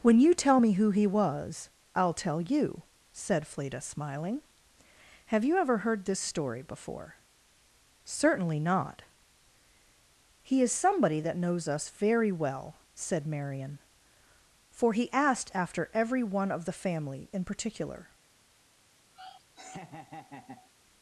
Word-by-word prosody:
"When 235 -1 +9
you 320 +7 +9
tell 270 -6 +6
me 230 -4 +6
who 210 +2 +4
he 210 +1 +4
was 185 -6 -1 0.2
I'll 180 -2 +2
tell 155 0 -3
you," 215 - -1 0.3
said 155 - -2
Fleda 145 -3 -8
smiling. 155 - -6 0.8
"Have 220 -1 +1
you 315 +8 +3
ever 255 - +3
heard 220 -2 -1
this 195 0 -1
story 130 - -4
before?" - - -13 0.9
"Certainly 180 - +1
not!" 180 +4 -1 1.4
"He 265 -1 +1
is 245 -2 +4
somebody 285 - +3
that 165 +2 -3
knows 175 -2 -2
us 145 0 -3
very 220 0 +2
well," 150 -3 -5
said 165 -6 -3
Marion, 140 -2 -7 0.9
"for 235 -1 +1
he 240 +3 -1
asked 270 -1 +2
after 175 -2 -2
every 230 +3 +1
one 200 -3 -1
of 165 - -5
the 185 - -6
family 150 -8 -5
in 195 -2 -3
particular." 205 +3 -7
190 Hz, 125 wpm, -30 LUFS, 155-230 Hz, 1.4 s, When